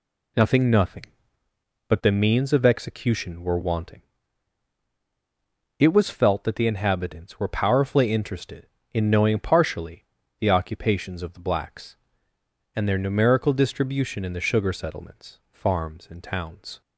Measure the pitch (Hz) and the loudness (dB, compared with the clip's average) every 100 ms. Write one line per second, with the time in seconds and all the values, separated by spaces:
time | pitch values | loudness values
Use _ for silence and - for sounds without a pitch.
0 | _ _ _ - 110 131 127 107 95 - | _ _ _ 0 2 4 4 4 2 -4
1 | - _ _ _ _ _ _ _ _ 110 | -20 _ _ _ _ _ _ _ _ 2
2 | 107 101 104 117 135 143 123 117 - - | 2 4 2 2 2 4 4 2 -6 -6
3 | 117 110 90 85 87 87 87 85 87 - | -2 -2 -4 -8 -2 -2 0 -4 -6 -18
4 | _ _ _ _ _ _ _ _ _ _ | _ _ _ _ _ _ _ _ _ _
5 | _ _ _ _ _ _ _ _ 156 196 | _ _ _ _ _ _ _ _ 4 4
6 | - - 110 98 - - 113 104 104 92 | 0 0 2 2 -4 -2 -2 0 -2 -2
7 | 90 85 87 - 101 - 101 127 139 143 | -4 -10 -18 -8 -6 -2 0 2 2 0
8 | 120 110 101 92 - 82 _ _ _ 113 | 2 -2 -4 -10 -12 -18 _ _ _ -2
9 | 107 107 107 107 - 170 156 - 82 85 | 2 4 4 0 2 2 2 -4 -10 -14
10 | _ _ _ _ 107 90 - 110 113 101 | _ _ _ _ 2 2 0 -4 -2 -2
11 | - 90 87 90 90 82 - - - _ | -4 -10 -10 -8 -4 -4 -4 -16 -20 _
12 | _ _ _ _ _ _ _ - 104 95 | _ _ _ _ _ _ _ -4 -2 -2
13 | 95 101 113 127 151 135 135 - 131 139 | -2 2 2 4 2 0 -2 -2 -4 -2
14 | 131 - 92 90 - 113 98 - 80 87 | -4 -4 -6 -4 -2 0 0 -4 -8 -10
15 | 87 - - - _ _ 104 87 80 80 | -14 -20 -20 -20 _ _ -2 -2 -4 -12
16 | - 87 - 95 82 92 - - _ | -18 -16 -8 -8 -8 -14 -18 -20 _